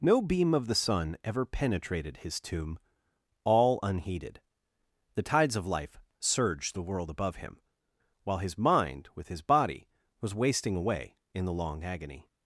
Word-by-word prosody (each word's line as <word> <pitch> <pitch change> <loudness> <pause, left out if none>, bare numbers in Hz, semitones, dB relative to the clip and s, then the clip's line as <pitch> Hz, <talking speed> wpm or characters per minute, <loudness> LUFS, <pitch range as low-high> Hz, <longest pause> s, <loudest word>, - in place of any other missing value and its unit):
No 245 +3 +7
beam 180 -4 +3
of 140 -5 +1
the 115 - 0
sun 85 -6 +2
ever 130 +4 -1
penetrated 90 - -3
his - - -5
tomb. 80 -1 -7 0.6
All 120 +3 +6
unheeded 95 -2 -4 0.7
the - - -1
tides 150 -5 +4
of 100 -4 -3
life 75 -6 -4 0.2
surged 70 +1 +2
the 95 - -6
world 90 -2 -5
above 80 - -3
him, - - -13 0.6
while 95 -1 -1
his 95 -4 -5
mind 70 +1 +3
with - - -13
his 90 -4 -9
body 80 - +3 0.3
was 110 -3 -4
wasting 115 -2 +1
away 85 -1 -3 0.2
in 95 -1 -3
the 90 - -2
long 80 -2 -5
agony. 80 -6 -9
95 Hz, 160 wpm, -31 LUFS, 85-115 Hz, 0.7 s, No